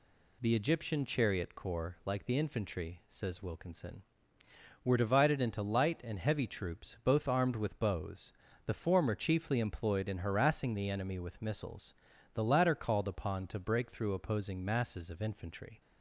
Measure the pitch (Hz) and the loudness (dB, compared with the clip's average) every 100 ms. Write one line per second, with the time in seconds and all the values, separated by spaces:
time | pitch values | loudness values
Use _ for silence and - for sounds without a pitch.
0 | _ _ _ _ 117 113 107 160 - 151 | _ _ _ _ 2 2 2 0 0 -2
1 | 135 - 110 95 87 - 98 85 82 87 | 0 2 4 4 -2 -4 -4 -2 -4 -6
2 | - 101 - 127 156 120 98 - 82 87 | -4 -4 0 0 0 -2 -4 -6 -6 -8
3 | _ - 95 90 92 82 90 82 87 90 | _ -6 -6 -4 -8 -8 -10 -10 -10 -12
4 | - _ _ _ - - - - 123 120 | -18 _ _ _ -20 -20 -20 -6 2 4
5 | 113 131 147 143 120 - 101 113 156 160 | 6 6 6 4 0 0 0 2 2 0
6 | 113 104 120 151 120 - 90 82 - - | -6 -2 0 0 -2 -2 -6 -6 -10 -4
7 | - 147 - 127 127 117 107 - 110 87 | 2 2 2 2 2 0 -2 0 0 0
8 | 87 92 - _ - - - - - 185 | -4 -10 -14 _ -20 -10 -6 -2 2 4
9 | 143 101 - 165 - 127 110 - 110 98 | 4 0 2 0 2 0 0 0 2 2
10 | 95 95 101 98 139 156 127 104 101 98 | 0 -2 0 2 2 2 -2 -2 -2 -2
11 | 95 92 87 - 110 104 - 82 - _ | -2 -4 -6 -6 -4 -4 -8 -10 -14 _
12 | _ - _ - 110 147 180 147 - 104 | _ -20 _ -2 2 4 4 2 2 2
13 | 98 - 101 95 95 104 92 117 123 - | 0 -2 -2 -2 -4 -6 0 0 -2 -4
14 | 107 95 - 107 98 92 92 113 120 92 | -2 -2 0 -2 -2 -4 -2 0 -2 -6
15 | 87 85 110 107 85 - - 110 _ _ | -8 -4 -4 -4 -10 -10 -16 -18 _ _